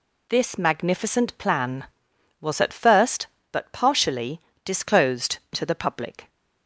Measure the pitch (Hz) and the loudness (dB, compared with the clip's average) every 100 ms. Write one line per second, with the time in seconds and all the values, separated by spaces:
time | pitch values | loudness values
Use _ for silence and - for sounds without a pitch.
0 | _ _ _ 240 240 - 170 156 175 180 | _ _ _ 0 0 0 0 0 -2 -2
1 | 220 247 240 _ 202 156 127 131 - _ | -2 0 -2 _ -2 0 -2 -6 -12 _
2 | _ _ _ _ 156 - - - 233 196 | _ _ _ _ -6 0 -2 2 6 6
3 | 240 - - _ _ - - - 247 294 | 4 -2 -10 _ _ -10 -8 0 0 2
4 | - 127 120 160 _ _ - 185 - 202 | -2 -2 -6 -8 _ _ -8 -6 2 4
5 | 135 123 - - _ - 147 - 143 - | 4 0 -6 -8 _ -8 -6 -4 -4 -6
6 | 120 - - _ _ _ | -12 -12 -20 _ _ _